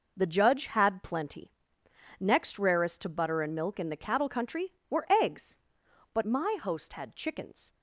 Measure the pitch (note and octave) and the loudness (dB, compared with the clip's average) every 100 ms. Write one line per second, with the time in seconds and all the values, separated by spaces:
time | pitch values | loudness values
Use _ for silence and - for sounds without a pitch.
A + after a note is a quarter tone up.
0 | _ - F#3 F3 G#3+ C#4 - A3 G3+ F#3+ | _ -2 0 6 6 4 0 4 4 2
1 | - E3+ D3 - - _ _ _ _ _ | -6 -4 -4 -10 -18 _ _ _ _ _
2 | - - F#3+ B3 - - G3 F3 E3+ - | -20 -4 2 4 2 0 4 4 2 -2
3 | F3+ E3 D#3+ D#3+ D3+ D#3 F3 G#3 E3 D3+ | -6 -2 0 0 -2 -2 -4 -4 -6 -6
4 | - B3+ C#4+ B3 A#3+ D#4+ F#4 _ _ D4 | -4 -2 0 -2 -4 -6 -8 _ _ -4
5 | - G#4 G#3 D3 - - _ _ _ _ | 4 4 4 -2 -12 -14 _ _ _ _
6 | _ A3+ G#3+ B3+ F#4 G4+ G3 D#3+ - - | _ -4 0 0 0 -2 -4 -4 -6 -10
7 | C3 - D#4 - C3+ - - _ | -12 -6 -6 -6 -12 -10 -10 _